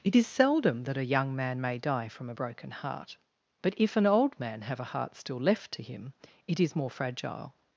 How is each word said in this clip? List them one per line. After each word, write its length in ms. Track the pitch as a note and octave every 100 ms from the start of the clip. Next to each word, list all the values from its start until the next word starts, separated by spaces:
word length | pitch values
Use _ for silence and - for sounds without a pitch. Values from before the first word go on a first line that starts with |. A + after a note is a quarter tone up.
It 140 | G3 A#3+
is 100 | A3+
seldom 580 | - C4 D#4 A3 A#2+
that 120 | B2 C3+
a 80 |
young 320 | B2+ C3+ C3+ C3
man 240 | C3 B2+
may 180 | B2+ B2
die 300 | D3+ C3 A2+
from 220 | - B2
a 40 |
broken 380 | A#2 B2 A2+ C3
heart; 480 | - C#3+ C#3 - - _ _ _ _
but 100 | F#3 -
if 180 | G#3+
an 100 | A3
old 340 | G3+ G#3 C#4 -
man 220 | A#2+ A2
have 180 | G#2+ B2+
a 140 | B2+
heart 220 | C3+ B2+
still 240 | - - B2+
left 320 | C#3+ A3 -
to 120 | -
him, 300 | A2+ B2 A#2+ - - _
it 140 | - E3+
is 160 | E3
more 160 | D#3+ C3
fragile. 640 | - C3 B2 B2+ - C#3+ _ _